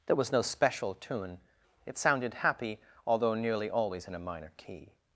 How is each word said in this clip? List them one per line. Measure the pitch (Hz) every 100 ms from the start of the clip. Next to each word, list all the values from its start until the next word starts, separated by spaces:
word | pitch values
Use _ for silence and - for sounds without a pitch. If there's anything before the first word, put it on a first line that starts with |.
| -
There |
was | 147 127
no | 127
special | - - 135 - 104
tune. | 92 - 127 92 90 _ _ _ _
It | - -
sounded | 156 135 120
happy, | - 165 - 113 107 - -
although | - 117 117
nearly | 110 113 110 104
always | 117 107 92 92
in |
a | 87
minor | 87 82 78 -
key. | - 87 69 _ _